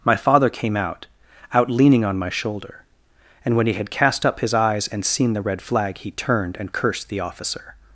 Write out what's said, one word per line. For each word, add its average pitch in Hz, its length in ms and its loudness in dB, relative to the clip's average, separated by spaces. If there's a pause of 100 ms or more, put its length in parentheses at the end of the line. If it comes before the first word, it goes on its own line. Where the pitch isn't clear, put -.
My 117 120 4
father 139 340 4
came 107 260 -4
out 92 300 -4 (480)
out 123 160 4
leaning 127 340 6
on 98 140 -2
my 90 120 -4
shoulder, - 560 -8 (600)
and 120 100 2
when 113 120 4
he 110 60 2
had 104 180 -4
cast - 340 0
up - 140 0
his 110 120 -2
eyes 110 360 0
and 104 180 -6
seen 120 280 0
the 107 80 -2
red 98 200 -4
flag 104 380 -2
he 104 100 -10
turned 98 480 -2
and 98 160 -8
cursed - 360 -4
the 101 100 -4
officer. - 560 -10 (200)